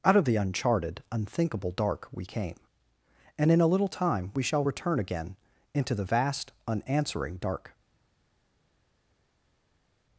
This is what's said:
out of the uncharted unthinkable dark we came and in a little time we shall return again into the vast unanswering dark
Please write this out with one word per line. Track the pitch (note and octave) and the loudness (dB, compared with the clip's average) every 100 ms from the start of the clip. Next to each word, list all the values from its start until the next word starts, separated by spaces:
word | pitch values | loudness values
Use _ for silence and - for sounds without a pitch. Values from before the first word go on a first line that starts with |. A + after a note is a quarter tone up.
out | F3 | 6
of | G3 | 4
the | C3+ | 4
uncharted | A2 F#2+ F#2 B2+ G#2+ E2 F2 - | 2 0 0 2 2 0 -8 -6
unthinkable | A#2 G2+ - E3 G2+ F#2+ | -6 -4 -2 -2 -2 -4
dark | F#2 G#2 D#2+ - | -2 -2 -2 -8
we | G2+ | -10
came | F2+ A#2 F#2+ - _ _ _ _ _ _ - - | -8 -6 -6 -8 _ _ _ _ _ _ -20 0
and | D3+ | 4
in | E3+ | 6
a | E3 | 6
little | F#3 G3+ | 4 0
time | - F3+ G#2+ F#2 | -2 0 0 -2
we | C3+ | -4
shall | B2+ D3 | -2 0
return | C#3+ - F3 D3 | 0 -2 -2 -2
again | F#2 E2+ E2+ F#2 _ _ _ | -2 -4 -6 -12 _ _ _
into | C#3+ C3 | -4 -2
the | G#2 | -2
vast | F#2+ A2+ C#3 C3+ - _ - | 0 0 0 -4 -12 _ -4
unanswering | A2 - C#3+ C#3+ E2 C#2+ F2+ | -4 -2 -2 -2 -4 -6 -4
dark | G2 F#2 - _ _ _ _ _ _ _ _ _ _ _ _ _ _ _ _ _ _ _ _ _ _ _ _ | -4 -4 -8 _ _ _ _ _ _ _ _ _ _ _ _ _ _ _ _ _ _ _ _ _ _ _ _